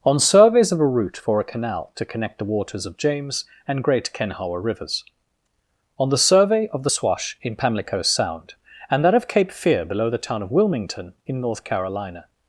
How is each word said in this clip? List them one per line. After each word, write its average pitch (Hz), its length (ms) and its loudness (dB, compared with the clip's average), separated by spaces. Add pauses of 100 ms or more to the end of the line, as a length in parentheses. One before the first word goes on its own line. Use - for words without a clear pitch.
On 147 140 4
surveys 220 540 6
of 170 80 -2
a 151 80 4
route 120 300 0
for 104 260 0
a - 80 -6
canal 110 460 -6
to - 100 -6
connect 113 320 -6
the 101 80 -6
waters 101 400 -4
of 85 100 -10
James 143 480 -4 (240)
and 135 160 -4
Great 127 300 0
Kenhawa 92 500 -6
rivers. 110 400 -6 (920)
On 135 100 0
the 135 100 2
survey 202 540 4
of 135 120 -8
the 139 60 0
Swash, - 540 -2
in 113 140 -6
Pamlico 107 460 -2
Sound, 82 520 -4 (380)
and 139 120 0
that 185 120 4
of 240 100 0
Cape 196 240 2
Fear, 101 360 0
below 101 220 -2
the 117 160 -4
town 107 200 -6
of 95 80 -8
Wilmington, 120 640 -2 (140)
in 131 120 -6
North 120 240 -4
Carolina. 95 600 -6 (240)